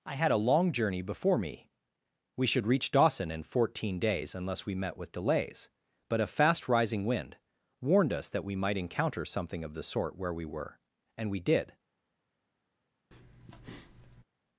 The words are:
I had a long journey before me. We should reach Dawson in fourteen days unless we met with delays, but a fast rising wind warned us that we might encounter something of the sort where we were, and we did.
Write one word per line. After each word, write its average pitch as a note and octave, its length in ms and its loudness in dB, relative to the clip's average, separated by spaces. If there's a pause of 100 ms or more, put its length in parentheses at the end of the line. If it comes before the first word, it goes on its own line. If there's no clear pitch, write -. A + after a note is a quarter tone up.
I D#3 120 -8
had D3+ 160 4
a A#2 60 6
long C#3+ 340 4
journey G2+ 320 0
before C3+ 340 2
me. D#2 320 -4 (680)
We C3 120 2
should A#2 180 2
reach B2 240 2
Dawson C#3+ 400 4
in D#2+ 140 -6
fourteen A2 560 -2
days F2 340 -2
unless F#2 320 -4
we G2+ 80 -4
met F#2+ 240 -4
with F2 140 -10
delays, A2 580 -2 (400)
but A2+ 120 2
a G#2+ 40 4
fast D3+ 420 2
rising A2+ 380 2
wind G2+ 320 -2 (440)
warned D#3 300 4
us D2 180 -2
that F2+ 160 -4
we G2 100 -4
might G2 220 0
encounter F2+ 480 -4
something F2 380 -6
of D#2 120 -8
the D#2 80 -6
sort E2+ 320 -4
where F2+ 180 -4
we E2 120 -6
were, D#2 340 -10 (380)
and A2 120 -4
we G2 100 -4
did. A2+ 340 0 (2750)